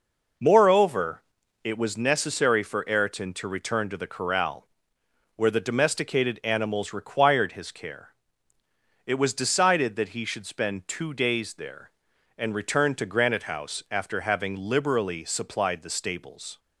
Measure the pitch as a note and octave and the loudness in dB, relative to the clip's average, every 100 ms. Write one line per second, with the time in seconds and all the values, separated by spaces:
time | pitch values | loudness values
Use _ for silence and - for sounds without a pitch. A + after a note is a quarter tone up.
0 | _ _ _ _ C3 G#3+ G3+ G3 G3 A2+ | _ _ _ _ 6 8 8 6 4 2
1 | E2 D2+ _ _ _ _ A2+ A2 A2+ G#2 | -4 -6 _ _ _ _ -6 -2 -2 0
2 | B2 D3 D#3 - C3+ A2 G#2 G#2+ G2 G#2+ | 0 0 -2 0 4 4 2 -6 0 0
3 | G2+ - F#2+ F2+ G2+ F#2 - A2+ G#2 F#2+ | 0 -4 -8 -8 -8 -8 -2 -2 -2 -6
4 | - - F2+ F#2 E2 C#2+ _ _ _ _ | -10 -6 -2 0 -2 -6 _ _ _ _
5 | _ _ _ - A2 A2 G#2 A#2+ D#3 - | _ _ _ 0 2 2 0 2 2 2
6 | D3 C3+ B2 A2 A2 A2 G#2+ G#2 G2+ G2+ | -2 0 0 -2 -2 0 0 -2 -4 -8
7 | - - C#3 C#3 G2 - E2+ - E2+ C#2 | -6 4 4 4 0 -4 -14 -14 -14 -16
8 | - _ _ _ _ _ _ _ _ _ | -20 _ _ _ _ _ _ _ _ _
9 | - C3+ C#3 - B2+ - F#3 F3 B2 G#2+ | -6 0 0 0 -2 4 4 4 0 -2
10 | G2 A#2 A2 - F#2+ - G#2+ G2 - - | -4 -4 -8 -8 -10 -4 -2 -2 -8 -8
11 | E3 C3+ B2 A#2 G#2+ - D2 C#2 - _ | -8 0 0 0 -4 -12 -14 -14 -20 _
12 | _ _ _ - A2+ G#2 G2+ C#3+ C#3+ C3+ | _ _ _ -6 -4 -4 0 2 2 0
13 | G2+ G#2+ A#2+ A2 - D#2 D2 - - G#2 | -2 2 2 0 -4 -8 -8 -12 -6 -6
14 | - G2+ G#2+ G2+ G2 G2 G2 C3+ C#3+ B2 | -4 -6 -2 -2 -2 -6 -2 -2 0 0
15 | G2 E2+ D#2 - - - F#2+ F2 E2+ - | -2 -6 -6 -8 -6 -2 -2 -2 -8 -8
16 | G2+ F2 C2+ - - - _ _ | -6 -8 -10 -16 -18 -18 _ _